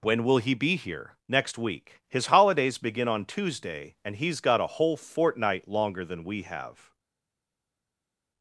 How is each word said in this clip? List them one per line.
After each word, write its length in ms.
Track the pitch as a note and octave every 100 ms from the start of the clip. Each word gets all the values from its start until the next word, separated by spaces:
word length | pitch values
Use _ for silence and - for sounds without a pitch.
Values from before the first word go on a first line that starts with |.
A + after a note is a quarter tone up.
"When 200 | A2 A#2
will 160 | A#2 C3
he 160 | A2+
be 220 | A#2+ D3 F3+
here?" 380 | F#2+ D2+ - _ -
"Next 320 | C3 - -
week. 420 | A2+ D#2+ _ - _
His 200 | C3 -
holidays 500 | F3+ G3+ D#3 C3 A#2+
begin 320 | A#2+ A2 A#2+
on 160 | A2 G2
Tuesday 720 | - G3 B2+ F#2 D2+ C#2+ _
and 140 | G2+ G2+
he's 240 | E3 C#3+
got 220 | C3+ A#2
a 160 | E2+ -
whole 180 | D#3+ D3+
fortnight 720 | - - E3 A#2+ G#2+ F#2 -
longer 380 | G#2 G#2+ F#2 F2
than 180 | F2
we 200 | E2 G#2
have." 500 | E2+ E2 A#1+ - _ _ _ _ _ _ _ _ _ _ _ _ _ _ _ _